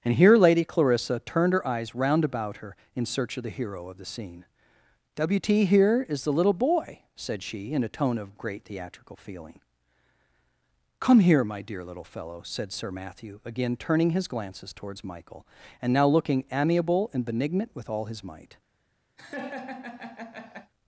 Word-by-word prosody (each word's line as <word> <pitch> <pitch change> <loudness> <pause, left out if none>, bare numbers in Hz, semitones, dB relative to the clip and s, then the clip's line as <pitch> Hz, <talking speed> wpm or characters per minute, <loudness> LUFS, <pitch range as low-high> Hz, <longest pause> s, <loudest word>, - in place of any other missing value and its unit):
And 120 0 +1
here 195 +7 +10
Lady 170 -5 +7
Clarissa 125 -7 +1
turned 175 +6 0
her 185 - +1
eyes 115 -3 -4
round 140 +6 +1
about 110 -7 -5
her 100 -2 -15 0.2
in 125 - -3
search 125 +1 -4
of 125 - -7
the 115 - -7
hero 100 -8 -8
of 95 0 -15
the 95 - -17
scene." 90 -5 -11 0.7
W 160 +6 0
T 210 +1 +2
here 200 +6 +4
is 145 -3 -4
the 150 - -1
little 180 +7 +3
boy?" 315 - -1
said 100 - -7
she, 105 +3 -9
in 145 -5 0
a 115 - -5
tone 130 -3 -2
of 105 -1 -13
great 105 -2 -8
theatrical 90 -3 -14
feeling." 85 -5 -16 1.4
Come 255 -2 +8
here, 170 -9 +6
my 105 -2 -7
dear 100 -3 -10
little 90 0 -14
fellow!" 85 +1 -13
said - - -7
Sir - - -7
Matthew, 95 +3 -13
again 120 +1 -4
turning 165 +6 +1
his 185 +2 -2
glances 100 -5 -9
towards 100 0 -13
Michael, 90 -4 -15 0.4
and 125 - -1
now 140 +2 +5
looking 145 -3 +2
amiable 170 - +1
and 125 -2 -3
benignant 150 - -3
with 120 - -13
all 110 0 -4
his 110 0 -11
might. - - -17
125 Hz, 170 wpm, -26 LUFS, 105-165 Hz, 1.4 s, here